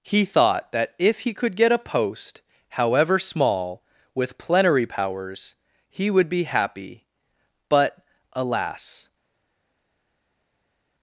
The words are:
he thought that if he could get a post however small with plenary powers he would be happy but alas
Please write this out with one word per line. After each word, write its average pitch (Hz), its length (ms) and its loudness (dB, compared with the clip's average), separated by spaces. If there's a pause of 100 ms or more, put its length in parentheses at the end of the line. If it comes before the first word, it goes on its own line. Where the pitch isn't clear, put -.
he 208 240 2
thought 113 460 2
that 117 260 -2
if 208 240 0
he 233 120 -4
could 220 220 -4
get 226 160 2
a 240 60 2
post - 640 -4 (280)
however 147 500 2
small 98 640 -2 (320)
with 127 220 -2
plenary 170 480 2
powers 95 720 -8 (340)
he 196 200 -4
would 185 200 4
be 175 140 -2
happy 101 640 -4 (640)
but 143 300 2 (360)
alas 117 760 -6 (1900)